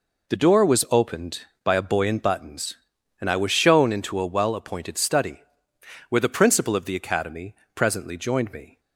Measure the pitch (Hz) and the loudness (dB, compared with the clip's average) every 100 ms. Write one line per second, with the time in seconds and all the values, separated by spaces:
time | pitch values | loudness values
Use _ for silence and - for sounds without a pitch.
0 | _ _ _ 104 156 202 196 123 - 120 | _ _ _ 2 4 6 4 2 4 2
1 | 117 82 85 - - _ - 95 95 101 | 2 -6 -10 -12 -18 _ 0 0 2 0
2 | 98 107 101 87 78 73 - - _ _ | 0 0 -2 -2 -8 -12 -12 -12 _ _
3 | _ _ 95 92 98 - 170 160 127 101 | _ _ -4 -2 0 2 4 4 4 -2
4 | 101 98 92 98 107 107 - 92 - - | -4 -6 -2 -2 -2 -4 -8 -10 -10 -6
5 | - 147 113 69 _ _ _ _ - - | -2 0 -2 -10 _ _ _ _ -20 -20
6 | - 120 123 - 220 - - 101 92 92 | -2 0 0 4 4 4 0 -4 -2 -8
7 | - 85 82 80 95 _ _ - 113 98 | -4 -4 -4 -10 -14 _ _ -2 -2 0
8 | 85 87 120 131 107 76 69 _ _ | -10 -8 -4 -2 -4 -8 -18 _ _